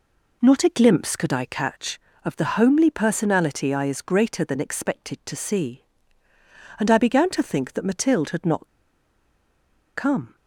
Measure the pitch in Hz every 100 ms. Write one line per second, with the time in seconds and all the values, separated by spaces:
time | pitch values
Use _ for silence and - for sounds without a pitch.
0 | _ _ _ _ 240 277 349 - 233 180
1 | - - 165 131 123 - 139 - - -
2 | _ _ 170 - 156 185 240 294 320 -
3 | 214 - 208 190 156 - 139 139 139 135
4 | - 185 226 - 160 135 - - - -
5 | - - - 151 - 208 135 127 _ _
6 | _ _ _ _ _ - - - 214 226
7 | 240 262 359 - - 143 127 - 180 185
8 | 269 226 143 165 170 151 - _ _ _
9 | _ _ _ _ _ _ _ _ _ -
10 | 277 247 113 _